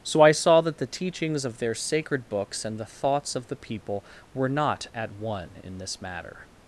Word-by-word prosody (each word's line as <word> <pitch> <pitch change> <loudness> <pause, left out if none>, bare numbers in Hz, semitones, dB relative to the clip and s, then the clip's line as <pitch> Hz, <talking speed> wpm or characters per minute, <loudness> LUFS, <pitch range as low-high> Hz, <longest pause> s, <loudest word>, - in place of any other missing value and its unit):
So 155 - +3
I 155 0 +13
saw 165 +2 +7
that 165 -2 -3
the 135 - -3
teachings 160 -2 -3
of 120 -3 -6
their 115 -2 -2
sacred 145 -1 -1
books 100 -2 -4
and 110 0 -6
the 110 - -7
thoughts 140 +5 -1
of 125 -2 -6
the - - -6
people 100 -3 -8 0.3
were 130 0 0
not 150 +2 0
at 110 -2 -6
one 105 -3 -7
in 95 +1 -13
this 95 +2 -7
matter. 90 -3 -11
125 Hz, 205 wpm, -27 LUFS, 105-150 Hz, 0.3 s, I